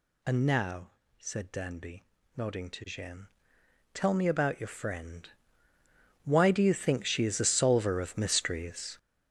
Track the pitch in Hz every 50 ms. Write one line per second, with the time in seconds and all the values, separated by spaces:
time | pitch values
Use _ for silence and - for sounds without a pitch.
0 | _ _ _ _ _ - 127 123 131 143 143 127 101 90 90 90 90 - _ _
1 | _ _ _ _ - - - 110 95 90 - 98 92 90 87 85 85 85 87 92
2 | _ _ _ _ _ _ _ 131 113 107 95 95 90 87 - - 107 - - -
3 | 92 90 87 90 98 - _ _ _ _ _ _ _ _ _ _ _ _ _ -
4 | - 196 196 190 185 175 160 156 147 139 - - 110 - - - - 110 92 85
5 | 80 82 85 87 - - - _ _ _ _ _ _ _ _ _ _ _ _ _
6 | _ _ _ _ _ 143 143 160 175 190 190 202 196 196 170 - - - 139 113
7 | - - - - 113 110 95 - 110 - - - 139 127 123 120 107 104 90 90
8 | 90 - - - 107 95 - - - - 90 80 85 85 82 - - - - -
9 | _ _ _ _ _ _